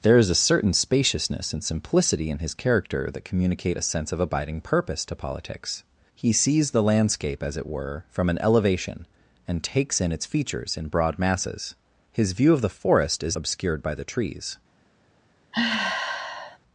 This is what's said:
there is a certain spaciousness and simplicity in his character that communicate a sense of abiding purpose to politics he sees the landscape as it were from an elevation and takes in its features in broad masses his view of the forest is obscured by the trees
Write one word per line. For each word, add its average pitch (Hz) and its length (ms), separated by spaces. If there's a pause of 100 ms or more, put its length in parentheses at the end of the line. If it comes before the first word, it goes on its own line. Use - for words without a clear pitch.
there 113 140
is 104 140
a 82 40
certain 107 380
spaciousness - 800
and 78 100
simplicity 80 680
in 73 80
his 78 160
character 92 580
that - 120
communicate 90 520
a 76 60
sense - 320
of 82 80
abiding 78 400
purpose - 440
to - 100
politics - 680 (320)
he 120 160
sees 143 400
the 113 120
landscape 104 600
as 71 140
it 71 100
were 71 420
from 90 200
an 85 100
elevation 104 680 (400)
and 87 160
takes - 380
in 85 140
its - 120
features - 520
in 80 100
broad 80 320
masses - 560 (380)
his 101 180
view 135 220
of 135 80
the 101 80
forest - 540
is 82 140
obscured 78 460
by 76 120
the 71 100
trees - 540 (2250)